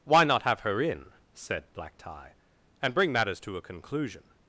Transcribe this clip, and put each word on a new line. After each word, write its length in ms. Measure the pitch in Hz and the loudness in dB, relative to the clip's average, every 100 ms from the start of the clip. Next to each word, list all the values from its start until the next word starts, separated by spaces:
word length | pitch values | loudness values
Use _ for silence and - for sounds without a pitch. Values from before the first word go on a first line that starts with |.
"Why 200 | - 156 | 6 6
not 200 | 156 123 | 8 4
have 180 | 127 113 | 2 0
her 200 | 110 101 | 0 0
in," 300 | 160 82 67 - _ | -2 -4 -10 -20 _
said 380 | - - 87 - | -18 -6 -6 -6
Black 260 | - 78 - | -14 -14 -14
Tie, 360 | - 76 67 _ _ _ _ _ | -16 -16 -18 _ _ _ _ _
"and 120 | 131 | -2
bring 180 | 131 190 | 0 2
matters 280 | 120 104 90 | 2 0 -2
to 160 | - 92 | -8 -10
a 40 | |
conclusion?" 640 | - 92 - 143 135 - _ _ | -10 -16 -8 -6 -6 -8 _ _